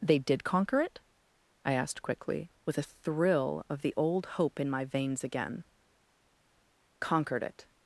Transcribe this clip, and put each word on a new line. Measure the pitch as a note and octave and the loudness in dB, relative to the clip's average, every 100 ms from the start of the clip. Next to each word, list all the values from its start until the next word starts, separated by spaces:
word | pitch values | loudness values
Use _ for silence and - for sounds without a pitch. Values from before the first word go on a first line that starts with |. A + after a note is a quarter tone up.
"They | E3 D3+ | 4 4
did | C3+ C3+ | 4 0
conquer | - F#3 G3 C4+ | 2 0 2 2
it?" | E4 - _ _ _ _ _ _ | 0 -4 _ _ _ _ _ _
I | - | -2
asked | C3 C#3 - | 0 -2 -4
quickly, | - - - D3 E3 _ | -4 -4 -4 -4 -6 _
with | - D3 | -4 -4
a | D3 | -4
thrill | - - D#3 F3+ D#3+ C3 - - | -6 -4 2 4 4 2 -4 -6
of | C#3+ | -2
the | - | -2
old | - D#3 F3+ | 0 0 0
hope | F3 - D3+ - | -2 0 0 0
in | C#3+ | -2
my | C3+ | -2
veins | C3+ C#3 C3+ C3+ | -2 -2 -2 -2
again. | C3 C3 F2 - - _ _ _ _ _ _ _ _ _ _ _ _ _ | -4 -4 -4 -6 -12 _ _ _ _ _ _ _ _ _ _ _ _ _
"Conquered | - D#3+ D3+ B2 | 0 0 2 -2
it | - - - _ | -4 -10 -20 _